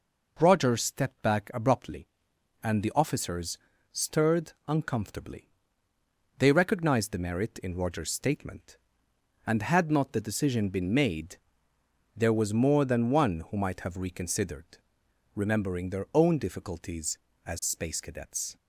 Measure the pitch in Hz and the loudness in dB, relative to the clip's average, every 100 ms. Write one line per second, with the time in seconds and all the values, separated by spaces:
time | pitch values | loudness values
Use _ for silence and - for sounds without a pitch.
0 | _ _ _ - 165 190 131 117 - - | _ _ _ 4 6 6 4 2 -2 -2
1 | 135 _ 110 107 - 123 113 123 - 73 | -4 _ 0 0 -2 -2 0 0 -2 -14
2 | - _ _ _ _ _ 113 107 104 143 | -16 _ _ _ _ _ 0 0 2 0
3 | 160 127 - 87 87 - _ _ _ - | 0 -2 -4 -6 -6 -10 _ _ _ -8
4 | - 160 156 170 160 - - 156 - 120 | -2 2 2 2 -2 -14 -2 -2 0 -4
5 | 95 - - - _ _ _ _ _ _ | -4 -10 -12 -14 _ _ _ _ _ _
6 | _ _ _ _ 135 147 185 175 160 123 | _ _ _ _ 4 6 2 2 2 2
7 | 104 92 87 87 113 - 95 87 90 85 | 0 -4 -4 -2 -4 -6 -8 -4 -4 -4
8 | 80 - 131 147 - - - - _ _ | -8 -4 -2 -2 -8 -16 -20 -20 _ _
9 | _ _ _ _ - 110 104 175 160 151 | _ _ _ _ -2 -2 2 2 2 0
10 | 135 113 104 - 147 120 101 95 90 123 | 0 -4 -4 -2 0 0 0 -2 0 2
11 | 131 80 85 - _ _ _ _ _ _ | 0 -2 -8 -16 _ _ _ _ _ _
12 | _ - 113 110 107 110 135 147 135 120 | _ 0 2 2 2 2 4 4 2 2
13 | 117 143 131 82 - 104 98 92 95 87 | 2 4 2 0 -4 -2 -2 -4 -8 -6
14 | 92 - 87 - 92 71 - - _ _ | -6 -6 -6 -2 -4 -6 -14 -20 _ _
15 | _ _ _ - 101 110 98 90 90 95 | _ _ _ -4 0 0 0 -4 -4 -6
16 | 98 156 170 156 95 - - 85 - 85 | 0 4 4 2 -2 -6 -8 -8 -8 -6
17 | 78 - _ _ - 85 - - 82 - | -6 -8 _ _ -10 -6 -6 -6 -6 -8
18 | - 82 71 - - - | -10 -14 -10 -10 -10 -12